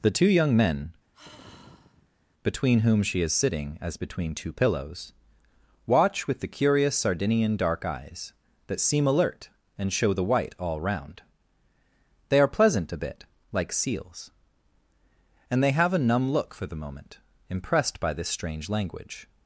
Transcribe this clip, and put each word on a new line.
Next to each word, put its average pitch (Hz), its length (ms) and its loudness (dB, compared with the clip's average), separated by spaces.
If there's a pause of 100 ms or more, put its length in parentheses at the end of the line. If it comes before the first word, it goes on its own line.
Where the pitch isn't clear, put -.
The 107 100 2
two - 160 2
young 160 300 4
men, 80 360 0 (1500)
between 120 360 2
whom 110 220 4
she 95 180 0
is 82 120 0
sitting 76 480 -2
as 82 160 -6
between 80 400 -6
two - 160 -8
pillows, 80 600 -2 (720)
watch 160 440 2
with 131 100 -2
the - 100 -6
curious 143 480 0
Sardinian 107 600 0
dark 87 280 -2
eyes 78 480 -10 (360)
that 98 120 -4
seem 147 260 0
alert 143 440 -2 (260)
and 98 160 -4
show 101 220 2
the 92 100 0
white 110 360 0
all 82 200 -2
round. 82 420 -4 (1040)
They 139 100 6
are 139 100 6
pleasant 143 440 2
a 82 40 -6
bit 73 280 -8 (260)
like 90 220 -2
seals. - 580 -6 (1200)
And 127 140 2
they 139 80 4
have 170 220 2
a 185 40 0
numb 127 320 2
look 143 240 -2
for 98 120 -8
the 82 100 -10
moment, 71 440 -12 (280)
impressed - 520 -2
by 82 120 0
this 82 160 -6
strange 78 400 -6
language. - 580 -6 (200)